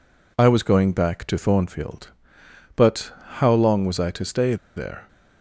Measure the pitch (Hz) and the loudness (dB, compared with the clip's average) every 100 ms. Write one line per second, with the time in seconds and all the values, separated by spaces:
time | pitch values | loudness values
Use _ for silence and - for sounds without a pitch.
0 | _ _ _ - 123 120 - 98 95 92 | _ _ _ 2 4 4 2 2 2 0
1 | 85 87 - 87 - 98 87 - 73 - | -2 -4 -6 -4 0 0 -2 -8 -12 -14
2 | - _ _ _ - - _ - 113 - | -20 _ _ _ -20 -20 _ 2 2 2
3 | - - - - 131 117 113 104 95 92 | -16 -20 -20 -2 2 4 2 2 -2 -2
4 | 87 - 92 - 127 113 _ - 53 - | -6 -6 -8 -2 -2 -4 _ -12 -12 -14
5 | - _ _ _ | -20 _ _ _